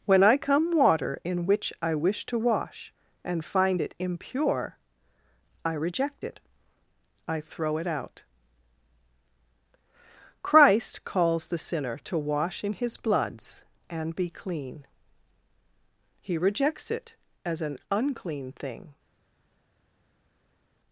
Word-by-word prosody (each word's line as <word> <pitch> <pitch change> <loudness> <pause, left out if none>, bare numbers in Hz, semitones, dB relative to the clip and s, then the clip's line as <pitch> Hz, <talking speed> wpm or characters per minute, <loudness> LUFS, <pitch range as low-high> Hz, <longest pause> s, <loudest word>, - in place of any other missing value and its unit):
When 195 -2 +7
I 220 +6 +8
come 290 +4 +2
water 160 - +4
in 175 0 -2
which 200 +3 +2
I 165 -1 0
wish 175 +7 0
to 235 - -1
wash, 235 0 -1 0.3
and 170 -3 -3
find 190 -2 +2
it - - -3
impure, 185 - -2 0.9
I 165 - +1
reject 180 - -2
it; - - -7 0.9
I 160 -2 -2
throw 155 0 -3
it 165 +3 -4
out. 155 -6 -5 2.2
Christ 285 -8 +7
calls 165 -3 +1
the 170 - -2
sinner 145 -8 -3
to 170 - -4
wash 150 +4 -2
in 205 0 -1
His 240 +2 -4
bloods 215 -3 -2 0.2
and 165 -1 -5
be 180 0 -1
clean. 150 -6 -8 1.4
He 175 - -3
rejects 210 - 0
it - - -5 0.3
as 165 -1 -3
an 145 -4 -4
unclean 180 - -2
thing. 140 +2 -10
175 Hz, 115 wpm, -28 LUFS, 160-210 Hz, 2.2 s, I